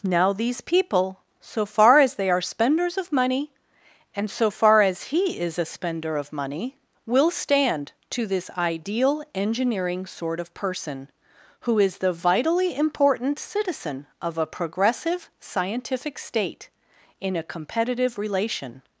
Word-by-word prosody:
Now, 185 +1 +3
these 240 +4 -2
people, 190 - +1 0.2
so 215 -2 -3
far 220 +7 +8
as 270 -4 +5
they 195 -2 -1
are 180 0 +3
spenders 305 - +1
of 375 -3 -4
money, 260 +2 +1 0.6
and 205 0 -3
so 225 -2 +2
far 215 +1 +6
as 190 -3 +1
he 355 +5 0
is 175 -1 -3
a 170 - +1
spender 160 -2 -4
of 145 0 -6
money, 150 - -5 0.3
will 265 +7 +4
stand 275 - +1 0.2
to 240 -2 -2
this 190 -3 -3
ideal 205 - 0
engineering 195 -4 -1
sort 165 -2 -5
of 170 0 -8
person, 150 -8 -5 0.5
who 235 -2 +1
is 195 -2 +3
the 185 -1 +1
vitally 260 - +2
important 285 -2 +2
citizen 265 - -4
of 170 -1 -4
a 160 - +1
progressive 210 - -1
scientific 250 +9 -4
State, - - -4 0.5
in 190 -1 -3
a 165 - -2
competitive 230 +10 -2
relation. 195 - -3
210 Hz, 140 wpm, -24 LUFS, 175-260 Hz, 0.6 s, far